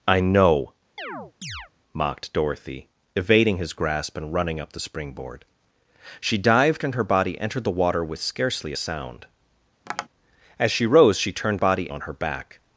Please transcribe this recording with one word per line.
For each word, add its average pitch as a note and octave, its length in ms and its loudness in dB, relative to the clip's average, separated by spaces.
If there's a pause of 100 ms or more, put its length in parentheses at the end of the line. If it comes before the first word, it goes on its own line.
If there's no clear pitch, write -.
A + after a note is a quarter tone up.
"I F#2 120 4
know," F#2 540 4 (1200)
mocked D2 380 -4
Dorothy, C#2+ 560 -4 (280)
evading A2 420 4
his E2+ 160 -6
grasp D2+ 420 -4
and D#2 160 -8
running E2+ 280 -2
up C#2+ 140 -12
the D#2+ 60 -12
springboard. C2 680 -12 (760)
She - 180 -2
dived A#2+ 460 4
and C#3 100 -4
her B2+ 100 -2
body F#2+ 360 0
entered A2 240 -6
the A2 80 0
water F2 340 0
with D#2 160 -8
scarcely - 500 -6
a C#2 60 -8
sound. C2+ 520 -8 (1300)
As A2+ 140 2
she A#2+ 140 0
rose A#2+ 320 6
she F#2+ 140 -4
turned G#2 280 -2
body F#2 360 0
on C#2+ 140 -10
her D2 120 -12
back. C#2 460 -8 (160)